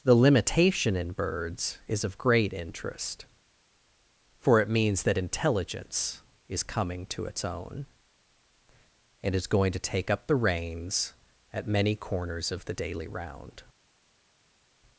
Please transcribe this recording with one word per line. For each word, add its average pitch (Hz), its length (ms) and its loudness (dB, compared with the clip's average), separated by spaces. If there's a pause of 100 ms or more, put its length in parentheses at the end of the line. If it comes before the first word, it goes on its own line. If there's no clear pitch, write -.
The 127 120 8
limitation 135 800 6
in 87 160 -4
birds 85 640 -6 (100)
is 107 160 -2
of 101 160 -6
great 117 360 2
interest, - 720 -10 (1120)
for 113 220 6
it 101 80 0
means 110 340 2
that 98 140 2
intelligence - 1040 -4 (260)
is 90 140 -6
coming 90 460 -4
to 95 180 -6
its - 180 -6
own 92 440 -8 (1400)
and 95 100 0
is 95 140 -2
going 95 240 4
to 92 80 -4
take - 320 -2
up - 160 -2
the 151 80 4
reins 85 760 -2 (380)
at 104 140 -6
many 104 300 2
corners 87 560 -4
of 87 140 -6
the 104 80 -6
daily 85 340 -6
round. 82 560 -12 (1400)